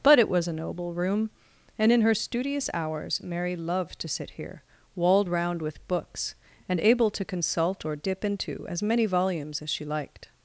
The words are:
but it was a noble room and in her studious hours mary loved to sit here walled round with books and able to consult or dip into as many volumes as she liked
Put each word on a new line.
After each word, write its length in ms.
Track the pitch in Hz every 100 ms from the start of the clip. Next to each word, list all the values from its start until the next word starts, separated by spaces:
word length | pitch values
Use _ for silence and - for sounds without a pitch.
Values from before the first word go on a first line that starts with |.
but 160 | 277 294
it 100 | 214
was 180 | 180 170
a 60 |
noble 400 | 160 165 170 175
room 360 | 170 180 208 220 _ _ _ _ -
and 140 | 220
in 100 | 240
her 120 | 220
studious 560 | 220 - 240 269 285 -
hours 480 | 170 160 156 165 -
mary 320 | 185 170 180
loved 440 | 180 165 185 180 -
to 80 | 156
sit 240 | - -
here 320 | - 156 - _ _ _
walled 340 | - 175 196 185
round 340 | 170 175 175
with 240 | 151 - -
books 480 | 180 - - - - _ _ -
and 140 | 180
able 320 | 214 240 220
to 140 | -
consult 600 | 196 180 160 - 165 196
or 100 | 160
dip 300 | 151 190 185
into 420 | 208 202 - - -
as 140 | 170
many 240 | 214 240 214
volumes 560 | 180 190 170 151 147
as 80 | 151
she 160 | - 151
liked 420 | 151 - - - _